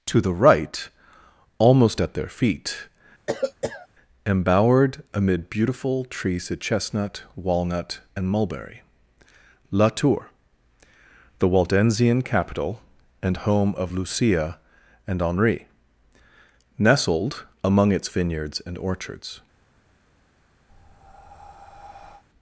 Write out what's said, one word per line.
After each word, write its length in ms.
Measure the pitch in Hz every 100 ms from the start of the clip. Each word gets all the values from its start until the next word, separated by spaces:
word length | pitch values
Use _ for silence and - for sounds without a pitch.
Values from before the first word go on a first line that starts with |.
| -
To 140 | 120
the 120 | 95
right, 560 | 87 139 82 78 - - _ _ - - _ _ _
almost 440 | 117 131 113 -
at 140 | 85
their 140 | - -
feet, 600 | - 120 73 - - - _ _ _ - - 269 _ - - - _ _ _ -
embowered 800 | 95 90 92 113 127 135 - -
amid 360 | 104 98 90 82
beautiful 540 | 107 113 127 135 131
trees 460 | 127 - 95 87 -
of 80 | 85
chestnut, 640 | - 107 - 107 101 - - -
walnut, 640 | 90 87 87 87 87 - _
and 140 | 101 92
mulberry 540 | 104 101 69 55 - _ _ _ _ _ _ _ _ _
La 180 | 98 107
Tour, 400 | - 147 107 - _ _ _ _ _ _ _ _ - _ _
the 80 | 95
Waldensian 760 | 92 87 95 113 110 120 123
capital 580 | 127 101 85 - 76 113 _ _ _ _
and 160 | 95 90
home 380 | - 104 101
of 180 | - 92
Lucia 680 | 92 92 - 120 87 78 - _ _ _ _ -
and 140 | 90
Henri, 460 | 85 90 113 87 - _ _ _ _ _ _ _ _ _ _ -
nestled 680 | 107 135 - 82 110 - - _
among 280 | 98 101 101
its 160 | 92 -
vineyards 520 | - 87 80 76 -
and 180 | - 87
orchards. 640 | 92 92 - - - - _ _ _ _ _ _ _ _ _ _ _ _ _ - - - - - - - 831 831 831 807 831 784 - 784 _ _